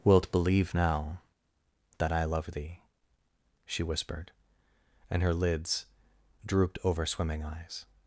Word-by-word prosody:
"Wilt 95 -2 +7
believe 90 0 +3
now 80 -1 +1 0.8
that 80 0 +1
I 80 0 +2
love 80 0 -2
thee?" 80 +4 -9 0.8
she - - -2
whispered, 80 -2 -4 0.8
and 90 - +1
her 90 -2 +3
lids 85 -1 0 0.6
drooped 95 -1 +2
over 85 -3 +2
swimming 75 -2 -2
eyes. 80 +3 -9
85 Hz, 120 wpm, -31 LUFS, 80-90 Hz, 0.8 s, Wilt